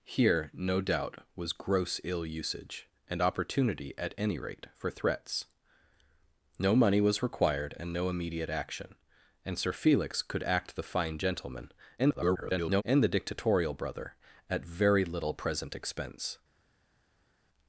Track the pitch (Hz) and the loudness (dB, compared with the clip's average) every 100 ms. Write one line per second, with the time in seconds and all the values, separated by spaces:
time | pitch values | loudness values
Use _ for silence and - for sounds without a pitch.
0 | - - 113 82 76 - 92 92 95 80 | -4 4 6 4 0 -4 0 0 2 0
1 | 69 - - - 85 - - 95 90 - | 0 -8 -16 -8 -6 -6 0 0 0 -4
2 | 85 90 82 80 80 - - - - _ | -4 -4 -4 -4 -6 -8 -10 -14 -14 _
3 | _ 87 90 - 87 - 123 73 69 - | _ 0 2 2 -2 2 0 0 -6 -6
4 | 85 - 107 78 - - - _ 92 - | -6 -2 -2 -2 -4 -10 -16 _ -6 -2
5 | 98 - - - - _ _ _ _ _ | -2 -2 -6 -8 -8 _ _ _ _ _
6 | _ _ _ _ _ - 95 117 110 101 | _ _ _ _ _ 0 4 6 6 6
7 | 104 104 123 - 82 73 73 - 87 87 | 4 2 -4 2 2 2 -4 -6 -6 -2
8 | 90 90 85 82 80 78 - - - - | -2 -2 -4 -4 -4 -4 -6 -10 -12 -16
9 | _ _ _ _ 95 90 92 - 156 123 | _ _ _ _ -8 -4 -4 2 4 4
10 | 71 - - 87 - 90 - - - 92 | 2 -6 -4 -4 0 -2 -2 -10 -2 -2
11 | 82 80 95 90 71 62 62 _ - - | -2 0 -2 -2 -8 -10 -14 _ -20 0
12 | 139 - 90 92 - 90 82 98 104 135 | 0 4 2 2 0 0 2 2 4 4
13 | 104 95 - - 117 95 80 71 69 - | 4 2 -2 -2 2 2 2 -2 -6 -6
14 | - _ - - _ 92 85 85 104 101 | -10 _ -20 -20 _ -4 -4 2 6 6
15 | 87 85 78 - 82 76 76 - - - | 4 0 -2 -2 -2 -4 -6 -8 -8 -6
16 | 67 - - - _ _ _ _ _ _ | -8 -8 -12 -12 _ _ _ _ _ _
17 | _ _ _ _ _ _ | _ _ _ _ _ _